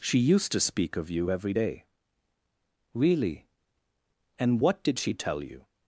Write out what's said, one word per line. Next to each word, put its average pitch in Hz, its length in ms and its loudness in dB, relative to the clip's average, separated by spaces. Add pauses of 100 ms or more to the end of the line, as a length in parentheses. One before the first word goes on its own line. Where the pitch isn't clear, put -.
"She - 140 0
used 160 360 4
to 104 60 0
speak - 380 -2
of 85 140 -6
you 87 200 0
every 95 240 -2
day." 101 360 -2 (1040)
"Really?... 120 560 0 (880)
And 120 220 2
what 160 240 2
did - 160 0
she 98 160 -4
tell 73 260 -6
you?" 65 260 -14 (220)